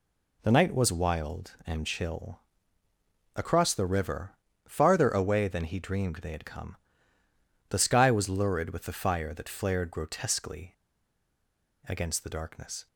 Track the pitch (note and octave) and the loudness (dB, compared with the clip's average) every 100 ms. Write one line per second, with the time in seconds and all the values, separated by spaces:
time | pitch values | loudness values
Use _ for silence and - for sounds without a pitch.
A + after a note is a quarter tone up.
0 | _ _ _ _ G#2+ C3 F3+ C3 A#2+ E2+ | _ _ _ _ 4 6 6 4 2 4
1 | F2 E2+ D2+ E2+ F2+ - - D#2+ D#2 - | 2 0 -2 -8 -12 -14 -6 -4 -4 -4
2 | F2 E2 - F2 _ _ _ _ _ _ | -4 -6 -10 -16 _ _ _ _ _ _
3 | _ _ _ - - E3+ E3+ - F#2 G2 | _ _ _ -8 2 4 4 0 2 0
4 | F2+ C#2+ - _ _ _ _ - D#3 F#3 | 0 -6 -8 _ _ _ _ 4 4 6
5 | B2+ G2+ F#2+ G#2 G2+ F2+ D#2+ F#2 - F#2+ | 4 4 2 2 2 -2 -4 -6 -4 -2
6 | F#2+ D#2 E2 D#2 - - E2 - _ _ | -2 -4 -8 -10 -10 -12 -12 -16 _ _
7 | _ _ _ _ _ _ _ G2+ - B2 | _ _ _ _ _ _ _ -2 4 6
8 | C3 A2 F#2+ F#2+ G2+ E2+ D#2+ E2 - - | 6 4 0 0 0 0 -2 -6 -8 -4
9 | G2 E2+ D#2 E2 - - G2 F#2 E2+ E2 | -2 0 -4 -8 -12 -4 -2 0 -2 -6
10 | D#2 - A#2 - F2+ D#2+ F2 _ _ _ | -8 -8 -4 -4 -4 -12 -14 _ _ _
11 | _ _ _ _ _ _ _ _ - F#2 | _ _ _ _ _ _ _ _ -8 -4
12 | E2+ - - D#2+ D#2+ - - - - | -4 -4 -6 -8 -8 -12 -12 -14 -14